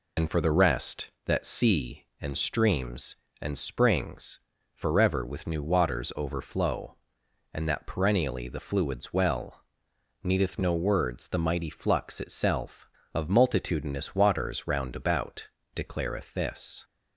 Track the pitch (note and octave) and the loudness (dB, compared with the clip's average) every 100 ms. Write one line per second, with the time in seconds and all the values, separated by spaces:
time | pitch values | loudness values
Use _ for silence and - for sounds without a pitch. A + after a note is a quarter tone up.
0 | _ - D#2 F2 D#2 D#2+ F#2 B1 - - | _ -2 0 2 4 4 4 4 0 -2
1 | - _ - D#2 - - A#2+ E2 B1 A1+ | -6 _ 0 0 2 2 4 2 0 -12
2 | _ _ D2 C#2 - - A2 D2+ B1+ A#1+ | _ _ -4 -2 -2 2 2 2 -2 -6
3 | - - _ _ D2+ C#2+ - - A#2+ D#2+ | -6 -8 _ _ -4 0 0 4 2 2
4 | F#2 - - - _ _ _ _ D#2+ E2 | -2 -8 -8 -8 _ _ _ _ 0 4
5 | A2 C#2+ A#1+ D2 - D#2 D2 F2+ E2 A#1+ | 4 2 -4 -6 -4 -4 2 2 2 0
6 | A#1 - C#2+ C#2 - F#2 E2+ A1+ G1+ _ | -4 -4 -4 -4 -4 -2 0 -2 -8 _
7 | _ _ _ _ _ - D#2+ D2+ - F#2+ | _ _ _ _ _ -4 -2 -2 -6 0
8 | G2 G2+ C#2+ B1+ B1 D2+ - G2+ D2+ B1 | 2 2 0 -4 -6 -8 -2 0 0 -2
9 | - F2+ F#2 B1+ A1 - _ _ _ _ | -2 0 2 0 -6 -16 _ _ _ _
10 | _ _ F#2 F#2 F#2+ - F#2 E2+ F#2 G2 | _ _ -2 2 0 0 0 2 2 2
11 | C2 A#1+ - F2 E2 F2 E2 - G#2+ E2 | 0 -4 -4 -2 0 0 -4 -4 0 0
12 | - - - - G2+ C#2+ A#1 - - _ | 0 -8 -4 0 2 0 -4 -14 -20 _
13 | _ E2+ D#2 G#2+ B2+ F#2 - D#2+ C#2+ C#2 | _ -4 2 4 4 2 0 -4 -2 -6
14 | - F#2+ G2+ F2+ A1+ A1+ - C#2+ C2 B1 | -6 2 2 2 -4 -6 -4 -2 -2 -4
15 | E2+ E2 - - - _ _ - - - | -2 -2 -2 -10 -14 _ _ -8 -6 -6
16 | B1 A1+ - - D2 - - - - _ | -4 -6 -8 -4 -4 -4 -4 -6 -8 _
17 | _ | _